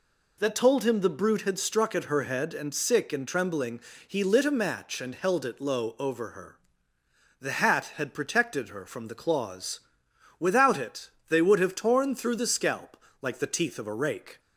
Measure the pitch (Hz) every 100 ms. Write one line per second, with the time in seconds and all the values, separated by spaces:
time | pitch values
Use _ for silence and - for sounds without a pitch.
0 | _ _ _ _ 208 208 247 277 208 220
1 | 185 147 214 214 202 190 - 220 220 180
2 | - 147 117 131 160 156 147 - - 233
3 | - 139 127 180 185 160 120 117 - -
4 | - 196 190 233 285 277 185 107 - -
5 | 127 123 190 175 135 - 139 127 113 -
6 | 139 117 107 98 85 - _ _ _ _
7 | _ _ _ _ 135 139 214 151 - -
8 | 143 - 143 226 233 143 101 98 90 127
9 | 110 117 165 151 107 92 - - _ _
10 | _ _ _ _ 175 226 269 160 113 -
11 | - _ _ 160 175 196 185 185 220 254
12 | 277 233 240 233 233 - 165 107 - -
13 | _ _ 131 - 143 - 170 151 104 107
14 | 147 98 - - _